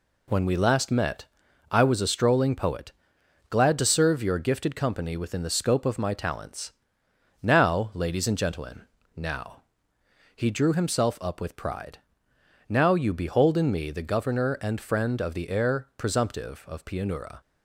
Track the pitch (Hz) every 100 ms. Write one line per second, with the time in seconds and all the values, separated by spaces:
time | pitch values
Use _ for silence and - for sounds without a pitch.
0 | _ _ _ 98 92 90 104 131 - 120
1 | 82 - - _ _ _ _ 107 131 110
2 | 95 - 120 127 135 127 90 64 - _
3 | _ _ _ _ _ 110 135 147 127 -
4 | 160 151 101 90 85 131 - - 135 92
5 | 82 85 87 90 82 - - 123 131 117
6 | 101 104 90 60 50 - - _ _ _
7 | _ _ _ _ 98 160 101 87 110 85
8 | 85 90 101 104 90 78 64 58 - _
9 | _ - 165 139 - - _ _ _ _
10 | _ _ _ - 117 107 151 160 175 -
11 | 117 - 90 - 87 - 78 - - -
12 | _ _ _ _ _ _ _ 110 165 180
13 | 120 87 87 120 151 160 160 90 76 80
14 | 82 107 131 123 127 - 107 110 - 110
15 | 117 120 87 85 85 98 120 135 131 -
16 | 107 117 117 - 58 69 - 80 - 92
17 | 98 80 - - _ _